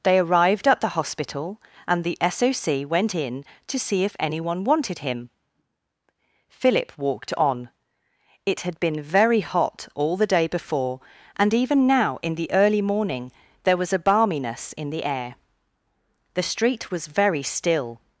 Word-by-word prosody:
They 185 -1 +5
arrived 180 +4 +4
at 270 - +6
the 220 - -1
hospital, 160 +4 -5 0.3
and 175 -1 +1
the 170 0 -3
S 175 +6 0
O 250 +2 +4
C 145 - -2
went 175 +8 +1
in 140 -5 -4 0.2
to 270 - -3
see 200 -6 0
if 200 +1 -2
anyone 165 +4 -2
wanted 270 - +1
him. 125 -3 -5 1.2
Philip 255 -1 +1
walked 140 -2 -4
on. 130 -6 0 0.7
It 195 - -1
had 180 -2 -6
been 160 -3 -1
very 210 +9 +4
hot 175 0 -2
all 150 +5 -1
the 210 -1 +2
day 165 -2 +4
before, 140 -6 -3 0.4
and 205 +1 +3
even 255 +3 +4
now 260 -3 +3
in 165 -1 -2
the 165 0 -4
early 205 +2 +5
morning 200 -12 -2 0.3
there 185 -1 +4
was 180 +1 -3
a 190 - +3
balminess 170 - +1
in 150 -2 -7
the 160 +2 -5
air. 125 -4 -4 1.0
The 180 - -1
street 230 +6 0
was 175 -4 -5
very 165 -1 +1
still. 135 -6 -1
175 Hz, 160 wpm, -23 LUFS, 150-205 Hz, 1.2 s, at